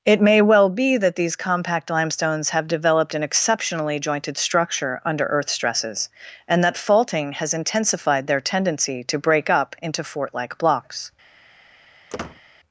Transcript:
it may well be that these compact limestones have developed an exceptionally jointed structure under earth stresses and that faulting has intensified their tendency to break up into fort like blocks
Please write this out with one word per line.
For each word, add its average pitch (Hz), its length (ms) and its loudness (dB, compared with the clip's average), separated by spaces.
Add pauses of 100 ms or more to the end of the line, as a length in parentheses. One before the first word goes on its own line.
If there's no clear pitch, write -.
it 214 160 4
may 208 220 6
well 208 280 6
be 254 280 0
that 190 180 2
these 170 200 -2
compact 175 560 -4
limestones 160 580 -2
have 160 180 -2
developed 160 460 2
an 151 80 -2
exceptionally 151 800 -2
jointed 147 360 -6
structure - 720 -2
under 147 220 -2
earth 147 200 0
stresses - 640 -4 (380)
and 175 160 2
that 175 120 2
faulting 180 580 0
has 156 200 -4
intensified 160 720 -2
their 143 160 0
tendency 151 600 -2
to 147 160 -4
break 156 320 2
up 151 300 0
into 165 200 -6
fort 139 320 -8
like 123 240 -8
blocks - 540 0 (1600)